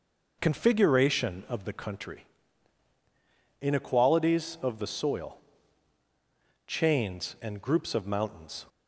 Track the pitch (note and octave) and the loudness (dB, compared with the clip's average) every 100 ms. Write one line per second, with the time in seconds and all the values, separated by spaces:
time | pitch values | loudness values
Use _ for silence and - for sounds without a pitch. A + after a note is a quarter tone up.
0 | _ _ _ _ D#3+ D3 A#3 G#3+ F#3+ C3 | _ _ _ _ -2 4 2 6 6 6
1 | C#3 - A2 F2+ - A2+ G2 - - G2+ | 4 2 -2 -6 -8 -6 -6 -8 -8 -8
2 | - D#2 _ _ _ _ _ _ _ _ | -10 -14 _ _ _ _ _ _ _ _
3 | _ _ _ _ _ _ C#3+ C#3 C#3 B2 | _ _ _ _ _ _ -2 0 2 4
4 | C3 E3 D#3+ E3 D#3+ - C3 A2 G#2 - | 6 4 4 0 -2 -6 -6 -4 -8 -4
5 | D3 G#2+ D2+ - _ _ _ _ _ _ | -2 -2 -6 -14 _ _ _ _ _ _
6 | _ _ _ _ _ _ - - D#3+ C#3+ | _ _ _ _ _ _ -10 0 2 2
7 | G#2 F2+ - - A2+ G2+ B2+ D#3+ - A2+ | 0 -6 -10 -10 -10 -8 -2 -2 0 -4
8 | F#2+ G2+ G#2+ F2+ D#2 - - _ | -2 -2 -4 -6 -16 -16 -16 _